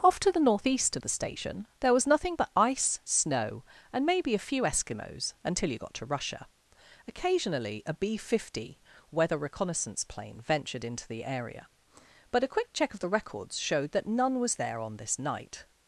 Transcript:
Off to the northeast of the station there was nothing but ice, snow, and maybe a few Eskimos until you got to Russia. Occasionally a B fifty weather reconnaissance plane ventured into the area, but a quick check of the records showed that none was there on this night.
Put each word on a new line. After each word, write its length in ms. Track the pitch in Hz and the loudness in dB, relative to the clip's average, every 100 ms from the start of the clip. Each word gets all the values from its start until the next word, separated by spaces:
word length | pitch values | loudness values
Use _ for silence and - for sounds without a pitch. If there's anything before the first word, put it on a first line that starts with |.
Off 160 | 370 - | 6 6
to 120 | 403 | 2
the 80 | 349 | 6
northeast 580 | 277 202 262 262 - | 6 6 2 2 0
of 60 | - | -2
the 80 | 180 | -4
station 580 | - - - - 180 208 _ | -4 -4 -4 -6 -6 -10 _
there 120 | 254 | 4
was 140 | 247 277 | 6 6
nothing 300 | 302 359 339 | 4 4 -2
but 140 | - | 2
ice, 460 | - 226 269 - - | 4 4 2 -2 -2
snow, 640 | - - 160 131 104 107 - - - | 0 0 2 0 0 -6 -14 -20 -6
and 140 | 247 | 0
maybe 280 | 294 370 277 | 2 2 2
a 60 | 208 | 0
few 240 | - 269 | 0 0
Eskimos 680 | 180 - - 107 - 76 - - | 2 0 -2 -8 -8 -6 -8 -4
until 260 | - 180 170 | -4 0 0
you 80 | 117 | -2
got 160 | - | -6
to 120 | - | -10
Russia. 420 | 120 139 - - - _ _ _ - - - | -4 -4 -4 -8 -14 _ _ _ -20 -20 -16
Occasionally 720 | - 359 359 202 143 107 107 | -4 0 2 2 -2 -2 -4
a 80 | - | -6
B 240 | 156 202 220 | -2 -2 -2
fifty 600 | - 226 - - 113 - - - _ | 0 0 0 -10 -10 -14 -20 -20 _
weather 260 | 151 165 151 | 0 2 2
reconnaissance 680 | 147 - 185 165 - - | -4 -4 -2 -2 -4 -6
plane 340 | - - 107 110 | -8 -10 -12 -12
ventured 460 | 120 156 - 127 | -2 -2 0 -8
into 200 | 117 120 | -6 -8
the 200 | - 113 | -8 -8
area, 420 | 127 131 120 - - _ _ - - - - | -4 -4 -6 -12 -18 _ _ -20 -20 -20 0
but 140 | 247 | 2
a 80 | 262 | 2
quick 180 | - 480 | 0 -2
check 220 | - 302 | -2 -2
of 80 | 202 | -2
the 80 | 175 | -2
records 500 | 214 - 104 92 - | -2 -2 -12 -10 -6
showed 320 | - 156 147 | 0 0 0
that 160 | 196 - | -2 0
none 320 | 233 254 254 | 0 2 2
was 160 | 240 | -2
there 240 | - 120 113 | -2 -4 -4
on 180 | 110 104 | -6 -8
this 220 | 101 - | -6 -4
night. 460 | 143 110 113 - - _ | -2 -4 -8 -18 -18 _